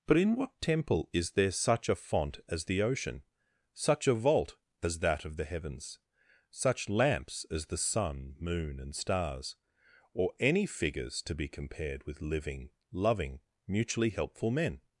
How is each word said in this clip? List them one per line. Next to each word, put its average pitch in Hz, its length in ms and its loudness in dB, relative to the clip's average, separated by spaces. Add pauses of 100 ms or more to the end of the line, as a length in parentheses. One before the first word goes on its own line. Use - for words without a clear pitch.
But 156 100 8
in 208 180 4
what 262 260 -4
temple 156 520 0
is 87 180 0
there 98 200 4
such - 360 0
a 101 80 4
font 76 440 -2 (100)
as 82 160 -4
the 95 160 0
ocean; 113 420 -2 (500)
such - 340 2
a 131 60 6
vault 117 440 2 (260)
as 82 160 -2
that 82 260 2
of 78 120 -8
the 82 80 -2
heavens; 78 540 -8 (500)
such - 400 -2
lamps 104 640 2
as 80 160 -4
the 87 100 -4
sun, 69 640 -2
moon, 82 400 -2
and 67 160 -10
stars; 78 600 -2 (580)
or - 260 2
any 170 260 4
figures 69 560 -4
to - 140 -4
be 76 120 -2
compared 71 580 -8
with 73 160 -8
living, 73 500 -4 (200)
loving, 90 480 0 (280)
mutually 113 420 2
helpful 104 420 -2
men? 127 300 -2 (180)